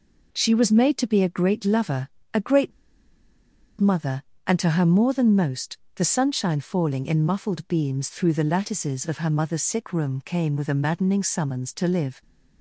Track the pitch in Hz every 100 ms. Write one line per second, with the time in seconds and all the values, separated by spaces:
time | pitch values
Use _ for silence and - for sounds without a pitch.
0 | _ _ _ - - 226 214 214 262 285
1 | 247 208 185 175 180 214 196 220 214 135
2 | 135 - _ 226 - 277 269 _ _ _
3 | _ _ _ _ _ _ _ - 202 180
4 | 143 135 - - - 180 175 156 170 185
5 | 247 269 240 202 156 127 - - - -
6 | 175 - 269 - 190 151 - 185 160 135
7 | 135 160 156 196 - 170 - 165 143 135
8 | 135 - 175 156 151 175 196 214 147 135
9 | - 151 160 151 156 160 - 226 - 170
10 | 143 131 - 175 160 143 147 143 147 175
11 | 190 196 190 - 143 127 127 - 175 180
12 | 135 - _ _ _ _